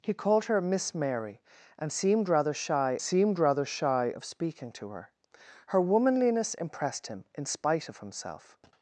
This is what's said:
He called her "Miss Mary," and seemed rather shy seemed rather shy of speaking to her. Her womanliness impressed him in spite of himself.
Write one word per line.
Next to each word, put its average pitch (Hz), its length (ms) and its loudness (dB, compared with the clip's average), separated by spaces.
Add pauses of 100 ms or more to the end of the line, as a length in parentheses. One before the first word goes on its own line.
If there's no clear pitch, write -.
He 214 120 -2
called 214 300 2
her 220 160 2
"Miss 180 340 -2
Mary," 123 460 -4 (360)
and 156 160 -6
seemed 202 340 2
rather 151 280 2
shy 135 460 0
seemed 190 360 2
rather 143 300 4
shy 127 500 0
of - 80 -14
speaking 143 480 -8
to 107 180 -12
her. 92 220 -14 (560)
Her 190 140 4
womanliness 233 760 2
impressed - 540 -6
him 98 160 -12 (100)
in 147 100 -6
spite 156 440 -2
of 107 100 -18
himself. - 580 -14 (240)